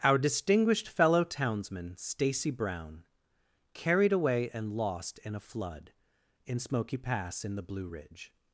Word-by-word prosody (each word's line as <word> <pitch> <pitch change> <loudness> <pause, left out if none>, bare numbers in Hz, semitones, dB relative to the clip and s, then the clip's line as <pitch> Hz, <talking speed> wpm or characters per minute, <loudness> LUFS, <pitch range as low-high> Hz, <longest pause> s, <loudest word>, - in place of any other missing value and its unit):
'Our 135 0 +8
distinguished 205 +11 +3
fellow 170 -2 +6
townsman, 100 - -4
Stacy 135 - -1
Brown, 85 - -6 0.7
carried 195 +5 +4
away 130 -10 +2
and 110 -2 -6
lost 100 -5 -4
in 105 0 -8
a - - -6
flood 90 -7 -10 0.5
in 125 - -3
Smoky 120 +1 -3
Pass 120 -8 -4
in 100 -1 -5
the 100 - -5
Blue 95 0 -8
Ridge.' 80 -4 -14
120 Hz, 140 wpm, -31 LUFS, 95-145 Hz, 0.7 s, Our